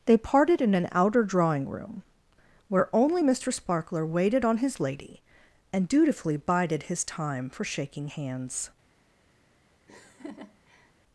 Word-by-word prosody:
They 230 -1 +8
parted 300 +7 +4
in 225 -6 +3
an 175 -3 +1
outer 205 +7 +4
drawing 165 -8 +1
room, 215 -2 -11 0.7
where 185 -2 +2
only 290 - +3
Mister 260 -4 +1
Sparkler 170 -6 -3
waited 195 +10 +1
on 225 0 +3
his 270 -1 -3
lady, 140 -2 -7 0.5
and 190 -2 -1
dutifully 270 - +2
bided 165 -1 -1
his 175 +2 -3
time 140 -5 -6
for 175 - -8
shaking 145 -6 -6
hands. 130 -3 -7
180 Hz, 125 wpm, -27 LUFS, 155-235 Hz, 0.7 s, They